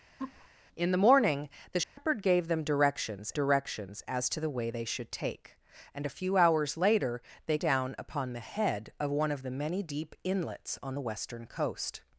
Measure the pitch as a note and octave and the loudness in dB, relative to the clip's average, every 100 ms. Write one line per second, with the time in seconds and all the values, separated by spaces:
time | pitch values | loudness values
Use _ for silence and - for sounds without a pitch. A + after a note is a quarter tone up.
0 | _ - C4+ - - _ _ - F3 F#3 | _ -14 -14 -14 -20 _ _ -2 0 6
1 | G3+ C4+ G#3 C#3+ D3+ - - F3+ - - | 6 8 6 0 -6 -14 -4 -4 -4 -4
2 | D#4+ B3 F#3+ F3+ E3 D#3+ D3+ C#3+ C#3+ C#3 | -2 0 4 2 4 -2 0 4 4 2
3 | - G2 G#2+ - C#3 C#3 - - G2 G#2 | -8 -8 -6 -2 2 2 0 -8 -8 -10
4 | - B2+ B2+ - D#3 B2+ A#2 A#2 A2+ - | -6 -4 -2 -4 -4 -2 -4 -4 -4 -6
5 | A#2+ - C3+ - - _ _ - - - | -8 -4 -6 -6 -16 _ _ -20 -14 -6
6 | C#3+ - F#3 F#3+ E3+ D#3+ D3 - F#3+ G#3+ | -6 -4 0 6 6 6 0 2 4 4
7 | C3+ B2 - - - D3+ E3 C3+ C3 B2 | 2 -4 -10 -14 -2 0 2 2 0 -6
8 | - D3+ B2+ A#2+ A2+ - G3+ G#2+ A2 _ | -6 -4 -4 -6 -8 -2 0 0 -6 _
9 | C#3+ C#3+ D3+ C#3+ C3 C3 D3+ F#3 E3 C#3+ | -2 0 0 -2 -4 -4 -2 -4 -4 -6
10 | D#3 - F#3 G3 C3 - - - C3+ C3+ | -6 -6 -2 0 -2 -6 -10 -8 -6 -4
11 | B2 G#2+ - A#2 A#2 - C#3+ F2+ - - | -4 -6 -8 -8 -10 -2 -2 -2 -8 -10
12 | _ | _